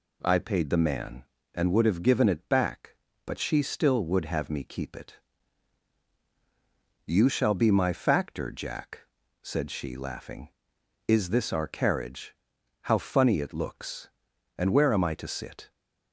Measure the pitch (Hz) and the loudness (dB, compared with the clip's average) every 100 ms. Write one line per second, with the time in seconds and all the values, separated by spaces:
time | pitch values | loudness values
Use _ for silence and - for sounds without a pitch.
0 | _ _ 90 92 - 95 73 85 80 62 | _ _ 0 0 2 0 2 2 2 0
1 | 53 62 - _ _ - 90 98 110 85 | -6 -10 -16 _ _ -2 2 4 2 2
2 | 104 120 110 82 _ 131 92 - - _ | 2 4 4 2 _ 0 0 -6 -20 _
3 | _ _ - - - 147 139 - 151 127 | _ _ -10 -6 0 0 0 0 2 2
4 | 80 92 78 82 76 76 69 - 76 - | 0 0 0 -4 -2 -4 -4 -6 -6 -8
5 | - - _ _ _ _ _ _ _ _ | -16 -20 _ _ _ _ _ _ _ _
6 | _ _ _ _ _ _ _ _ _ _ | _ _ _ _ _ _ _ _ _ _
7 | - 87 131 - 113 95 110 98 90 85 | 0 2 4 2 0 4 4 4 2 0
8 | - 147 185 - 62 - 64 58 - - | 2 0 0 -6 -8 -6 -8 -8 -12 -20
9 | _ _ _ _ - 82 71 - 67 64 | _ _ _ _ -6 -4 -4 -8 -8 -6
10 | 67 60 - 55 71 _ _ _ _ _ | -8 -8 -10 -12 -14 _ _ _ _ _
11 | - 110 90 113 - 85 78 - 117 73 | 2 2 2 -2 0 -2 -4 0 0 0
12 | 60 64 - _ _ _ _ _ - 110 | -4 -12 -16 _ _ _ _ _ -2 0
13 | - 139 131 90 71 78 71 - - - | 2 2 4 2 -2 -4 -6 -6 -12 -12
14 | - _ _ _ _ - 92 117 147 104 | -16 _ _ _ _ -2 0 2 2 2
15 | 87 78 80 - - - - _ _ _ | 0 -2 -8 -10 -12 -14 -20 _ _ _
16 | _ | _